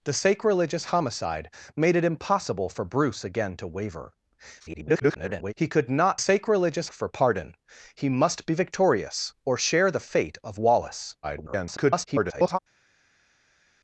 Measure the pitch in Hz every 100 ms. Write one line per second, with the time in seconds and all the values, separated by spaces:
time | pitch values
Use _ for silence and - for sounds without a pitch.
0 | - 143 196 208 220 185 165 170 - 175
1 | 135 - 87 80 - - - - 160 175
2 | 170 165 - 196 - 98 92 - 95 123
3 | 147 - 101 101 101 87 92 87 104 80
4 | 64 _ _ _ - - - 82 80 151
5 | 208 - 92 92 95 - 151 160 127 135
6 | 185 - - 196 - 208 175 143 - -
7 | 101 - 127 101 76 _ _ - - -
8 | 143 131 165 - - 160 185 - 185 110
9 | 76 - - _ - 123 - 160 190 135
10 | - 175 85 - 107 101 113 117 78 -
11 | - - 76 76 78 101 87 - 143 170
12 | - 143 90 - 180 185 _ _ _ _
13 | _ _ _ _ _ _ _ _